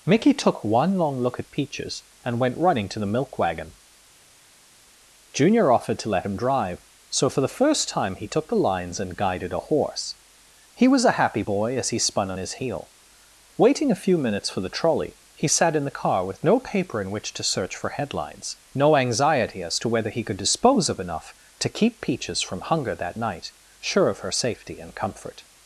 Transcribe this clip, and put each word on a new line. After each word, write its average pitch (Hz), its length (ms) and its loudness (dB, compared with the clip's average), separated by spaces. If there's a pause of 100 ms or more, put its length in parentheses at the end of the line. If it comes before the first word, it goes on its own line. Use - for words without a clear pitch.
Mickey 233 300 6
took - 300 0
one 135 340 4
long 147 220 0
look 123 200 0
at - 120 -12
Peaches - 520 -6 (220)
and 120 140 -2
went 127 180 0
running 139 320 2
to - 100 -8
the 104 60 -2
milk 117 320 -2
wagon. 82 360 -2 (1600)
Junior 185 380 4
offered 113 280 2
to 113 100 -6
let 92 160 0
him 101 100 -4
drive, 110 440 -2 (300)
so - 180 0
for 143 120 0
the 131 80 0
first - 400 0
time 101 280 -4
he 107 120 -12
took - 200 -4
the 240 80 -2
lines 95 440 0
and 90 160 -6
guided 92 360 -2
a 87 80 -4
horse. - 560 -2 (580)
He 247 140 4
was 262 160 4
a 190 140 4
happy 120 240 0
boy 107 380 0
as 110 120 -4
he 113 100 -2
spun 101 300 -2
on 92 100 -6
his 92 180 -8
heel 104 360 -8 (680)
waiting 269 360 4
a - 140 -2
few 185 120 4
minutes 110 320 0
for 104 120 -4
the 90 80 -4
trolley. 139 460 0 (160)
He - 140 -4
sat 160 300 2
in 147 80 0
the 139 80 -4
car 101 340 0
with 95 160 -8
no 190 160 4
paper 180 420 -2
in 95 120 -4
which 104 220 -6
to - 100 -8
search - 320 -2
for - 140 -4
headlines, 82 680 -6 (180)
no 147 220 6
anxiety 127 680 2
as 82 160 -4
to - 100 -2
whether 113 220 2
he 117 140 -4
could 101 140 -4
dispose 202 520 2
of - 80 -2
enough 85 380 -8 (240)
to - 100 -2
keep - 300 0
Peaches - 420 -4
from 90 200 -8
hunger 113 340 -2
that 87 200 -8
night, 104 380 -6 (260)
sure 180 300 2
of 101 120 -2
her 92 120 -6
safety - 480 -4
and 85 140 -18
comfort. - 500 -8 (220)